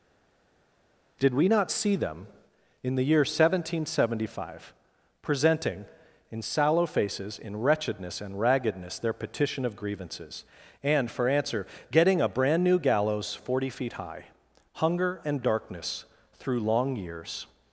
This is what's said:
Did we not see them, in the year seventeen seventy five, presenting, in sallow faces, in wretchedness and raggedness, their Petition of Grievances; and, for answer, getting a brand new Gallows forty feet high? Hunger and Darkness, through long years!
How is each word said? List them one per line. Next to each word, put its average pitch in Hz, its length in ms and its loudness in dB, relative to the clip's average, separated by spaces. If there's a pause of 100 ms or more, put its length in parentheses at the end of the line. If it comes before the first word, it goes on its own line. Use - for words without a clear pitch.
(1200)
Did 131 160 4
we 156 140 4
not 214 220 2
see 202 260 0
them, 90 300 -4 (540)
in 127 140 -2
the 131 80 2
year 147 220 4
seventeen 165 600 0
seventy 113 520 0
five, 85 360 -10 (480)
presenting, 139 640 0 (460)
in 113 100 -6
sallow 156 460 2
faces, 104 520 -2
in 104 180 -10
wretchedness 104 640 -2
and 98 180 -8
raggedness, 110 600 0
their 117 140 0
Petition - 520 -4
of 110 100 -2
Grievances; 92 680 -8 (360)
and, 139 300 0
for 123 160 -2
answer, 135 400 0 (240)
getting 170 300 6
a 113 80 4
brand 139 340 2
new 180 160 4
Gallows 107 560 2
forty 131 340 -2
feet 123 240 -6
high? 85 340 -10 (480)
Hunger 180 500 0
and 147 180 -2
Darkness, 110 600 -2 (340)
through 123 220 -2
long 120 340 2
years! 85 520 -8 (260)